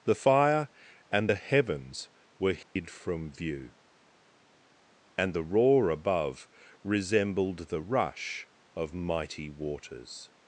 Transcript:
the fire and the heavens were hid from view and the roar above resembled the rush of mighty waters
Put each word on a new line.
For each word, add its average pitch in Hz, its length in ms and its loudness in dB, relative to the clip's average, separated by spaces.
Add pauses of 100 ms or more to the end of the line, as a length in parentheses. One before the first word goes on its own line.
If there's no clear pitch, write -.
the 110 120 2
fire 143 560 4 (420)
and 104 180 2
the 104 100 4
heavens 80 760 -2 (280)
were 92 140 2
hid 85 380 -8
from 82 400 -6
view 69 440 -8 (1400)
and 92 180 0
the 82 100 -2
roar 117 440 4
above 78 600 -2 (340)
resembled 98 880 0
the 82 100 -4
rush 92 680 -4 (260)
of 82 180 -6
mighty 82 580 -6
waters 71 840 -12 (160)